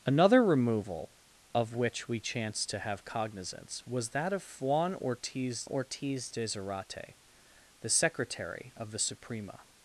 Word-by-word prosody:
Another 190 - +9
removal, 120 - +2 0.4
of 115 -1 +1
which 120 -1 -1
we 120 -1 -1
chance 110 0 -2
to 105 - -4
have 100 -1 -5
cognizance, 110 -5 -6
was 120 -2 -2
that 145 +10 -1
of 195 - -2 0.2
Juan 155 +8 +2
Ortiz 125 -3 -3
Ortiz 135 -1 -4
de 115 -1 -4
Zarate, 100 -2 -6 0.7
the - - -6
secretary 125 - +2
of 115 -2 -10
the 110 - -7
Suprema. 105 -2 -3
120 Hz, 135 wpm, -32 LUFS, 110-135 Hz, 0.7 s, Another